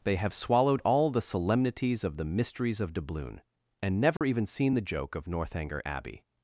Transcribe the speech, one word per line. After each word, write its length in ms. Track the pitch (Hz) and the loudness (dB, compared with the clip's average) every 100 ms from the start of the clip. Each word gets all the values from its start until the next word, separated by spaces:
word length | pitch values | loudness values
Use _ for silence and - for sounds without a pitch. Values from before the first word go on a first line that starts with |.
They 120 | - | 0
have 180 | 92 101 | 0 0
swallowed 480 | - - 120 139 139 | -2 2 4 4 4
all 280 | - 135 156 | 4 4 4
the 100 | 123 | 0
solemnities 800 | - 95 87 120 127 - 127 120 | 0 0 2 2 2 0 -2 0
of 140 | 92 76 | -2 -2
the 80 | |
Mysteries 560 | 78 95 123 - 120 110 | -2 0 -2 -2 -4 -2
of 120 | 92 | -2
Doubloon, 480 | 82 71 78 64 50 _ _ _ _ | -4 -4 -6 -6 -10 _ _ _ _
and 180 | 98 95 | 0 4
never 240 | 147 160 | 4 4
even 220 | 135 120 107 | 0 0 -2
seen 260 | - 135 | 0 2
the 80 | 131 | 2
joke 340 | 98 78 69 | 0 -4 -4
of 140 | 78 87 | -8 -4
Northanger 540 | 85 80 87 76 73 | -4 -2 -4 -4 -6
Abbey. 400 | - 69 57 - _ _ | -6 -6 -8 -14 _ _